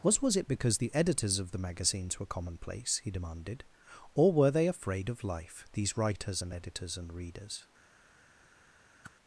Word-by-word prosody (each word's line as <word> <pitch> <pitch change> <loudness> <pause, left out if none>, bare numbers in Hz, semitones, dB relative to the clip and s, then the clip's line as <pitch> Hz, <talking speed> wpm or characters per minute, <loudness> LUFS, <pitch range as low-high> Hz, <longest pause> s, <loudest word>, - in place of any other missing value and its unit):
Was 195 +5 +7
was 265 -6 +4
it 190 - 0
because 120 -6 +2
the 120 +1 -3
editors 135 - +3
of 90 -2 -7
the - - -6
magazines 90 +1 0
were 100 - -6
commonplace? 95 +6 -3
he 105 - -8
demanded. 85 -3 -9 0.5
Or 180 +7 +8
were 140 -4 +7
they 160 +3 +4
afraid 95 - -3
of 120 -3 -6
life, 90 0 -8
these 105 -1 -1
writers 105 -4 -1
and 90 0 -6
editors 90 0 -7
and 85 -1 -12
readers? 90 +4 -10
100 Hz, 160 wpm, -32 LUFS, 90-125 Hz, 0.5 s, Or